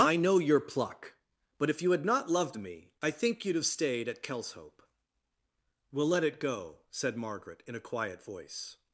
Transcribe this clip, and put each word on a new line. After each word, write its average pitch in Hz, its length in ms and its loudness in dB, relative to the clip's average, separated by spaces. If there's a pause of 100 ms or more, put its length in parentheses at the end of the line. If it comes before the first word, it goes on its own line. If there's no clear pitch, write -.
I 156 140 4
know 180 240 6
your 147 200 6
pluck, - 540 -4 (460)
but 147 100 2
if 156 140 -2
you 180 80 4
had 165 140 2
not 247 220 2
loved 165 320 0
me, 87 300 -12 (140)
I 151 80 2
think 233 340 -2
you'd 185 100 0
have 160 120 0
stayed 120 420 0
at 117 160 -8
Kelshope." 98 580 -10 (1080)
"We'll 147 160 0
let 175 160 4
it 147 160 -2
go," 98 380 -4 (120)
said 117 280 -4
Margaret 104 480 -8
in 120 100 -10
a 113 80 -10
quiet 104 400 -6
voice. - 540 -12 (160)